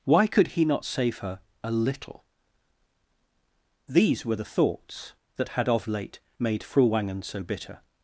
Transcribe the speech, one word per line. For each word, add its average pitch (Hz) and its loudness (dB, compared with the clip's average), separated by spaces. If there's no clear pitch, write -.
Why 180 4
could 202 4
he 165 2
not 151 0
save 120 -2
her 95 -8
a 113 -6
little? 117 -4
These 151 4
were 113 0
the 107 -4
thoughts - -2
that 127 -4
had 120 -2
of 117 0
late 104 -6
made 110 -2
Fru 131 4
Wangen 101 -2
so 98 -8
bitter. 98 -8